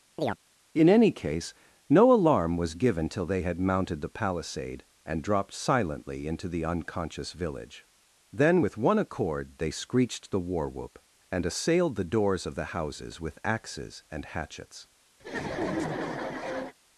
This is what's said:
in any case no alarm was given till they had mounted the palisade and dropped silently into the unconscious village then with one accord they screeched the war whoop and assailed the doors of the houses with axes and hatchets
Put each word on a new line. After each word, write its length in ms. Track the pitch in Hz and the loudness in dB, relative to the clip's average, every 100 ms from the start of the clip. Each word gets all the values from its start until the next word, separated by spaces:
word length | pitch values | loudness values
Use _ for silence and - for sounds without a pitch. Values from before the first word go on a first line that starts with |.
| _ - 135 98 _ _ _ | _ -4 -2 -2 _ _ _
in 160 | 147 160 | 6 8
any 220 | 220 214 | 10 8
case 420 | - 78 80 - - _ _ _ | 4 -4 -4 -6 -16 _ _ _
no 240 | 151 254 | 8 8
alarm 440 | 240 160 120 82 85 | 8 6 4 2 0
was 200 | 85 82 | -2 0
given 320 | 123 82 80 | 0 2 -2
till 180 | - 82 | -2 -2
they 160 | 95 | 0
had 160 | 87 87 | -2 0
mounted 440 | 95 95 90 80 | 2 2 0 -4
the 60 | 73 | -6
palisade 760 | - 101 87 76 80 65 65 _ _ | -4 -4 -4 -6 -8 -8 -10 _ _
and 180 | 80 80 | -6 -4
dropped 300 | 73 101 - | 0 -2 -2
silently 760 | - - 131 87 67 69 69 73 | -6 0 0 0 -6 -8 -8 -6
into 200 | 80 90 | -6 -4
the 160 | 82 | -4
unconscious 680 | 80 85 82 - 80 - 69 | -2 -4 -4 -8 -8 -8 -12
village 540 | 78 85 65 57 - _ _ _ _ _ | -8 -8 -8 -14 -20 _ _ _ _ _
then 300 | 98 151 180 | 2 4 4
with 160 | 104 - | 2 0
one 220 | 135 214 | 2 2
accord 560 | 170 - 92 71 69 - | -2 -2 -2 -2 -6 -4
they 120 | 80 | -4
screeched 600 | - - 123 123 - - | -4 -2 0 0 -2 -6
the 100 | 101 | -4
war 280 | 87 87 71 | -2 -4 -4
whoop 300 | 65 62 - _ _ _ | -6 -14 -16 _ _ _
and 140 | 92 85 | -2 -2
assailed 500 | - - 170 170 101 | -2 0 2 2 -2
the 80 | |
doors 420 | 85 110 101 90 82 | -2 2 2 0 -4
of 100 | 73 | -8
the 200 | 76 90 | -6 -4
houses 440 | 78 - 62 - | -6 -6 -14 -8
with 180 | 80 - | -10 -6
axes 600 | - 110 - - 55 - _ | -4 -4 -6 -12 -12 -16 _
and 140 | 78 73 | -10 -8
hatchets 600 | 85 76 - - - - _ _ _ - - - - - - - - - - - - - 262 - - _ | -8 -8 -12 -16 -20 -20 _ _ _ -10 -8 -6 -4 -4 -4 -4 -6 -6 -6 -8 -8 -8 -8 -10 -16 _